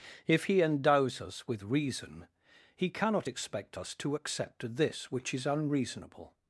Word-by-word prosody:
If 160 0 +5
He 195 -2 +5
endows 145 -4 +4
us - - -10
with 115 -5 -4
reason, 115 - -2 0.5
He 185 - 0
cannot 195 -3 +1
expect 130 - -6
us - - -7
to 145 - -2
accept 125 -5 -4
this 155 - 0
which 125 +1 -3
is 130 0 -3
unreasonable. 145 -3 -2
145 Hz, 150 wpm, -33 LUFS, 125-155 Hz, 0.5 s, If